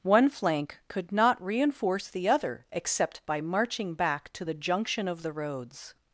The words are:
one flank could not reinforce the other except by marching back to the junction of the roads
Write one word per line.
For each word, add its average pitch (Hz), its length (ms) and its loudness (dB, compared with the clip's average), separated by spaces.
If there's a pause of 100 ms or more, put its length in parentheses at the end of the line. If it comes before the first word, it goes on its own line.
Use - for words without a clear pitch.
one 220 260 6
flank 156 580 -2
could 180 240 -6
not 220 300 4
reinforce 202 640 0
the 180 200 -2
other 233 440 2
except - 540 -4
by 151 140 -2
marching 185 540 -2
back 156 400 -2
to - 120 -8
the 160 100 -4
junction 185 540 -2
of 170 140 -4
the 160 100 -4
roads 147 640 -8 (200)